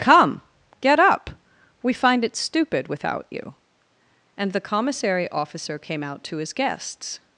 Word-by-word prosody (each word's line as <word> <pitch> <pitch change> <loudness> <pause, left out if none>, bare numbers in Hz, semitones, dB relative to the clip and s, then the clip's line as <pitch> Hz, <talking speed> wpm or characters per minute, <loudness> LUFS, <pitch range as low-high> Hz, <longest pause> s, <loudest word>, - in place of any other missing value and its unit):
Come, - - +7 0.4
get 285 +4 +6
up! 385 +3 +6 0.5
we 250 +1 +1
find 250 -2 +4
it 225 - -5
stupid 320 -2 -1
without - - -5
you." - - -11 0.8
And 200 -1 -3
the 200 - -1
commissary 210 -3 -1
officer 150 +1 -6
came 150 0 -7
out 140 -1 -9
to 165 - -8
his 155 +1 -6
guests. 270 +1 -4
210 Hz, 145 wpm, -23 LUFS, 160-265 Hz, 0.8 s, Come